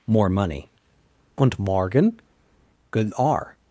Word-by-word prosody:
(More 110 -3 +4
money.) 90 -7 -2 0.7
Und 130 -6 +2
morgen? 95 - +2 0.7
Good 110 -3 -1
R. - - 0
100 Hz, 95 wpm, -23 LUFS, 95-110 Hz, 0.7 s, More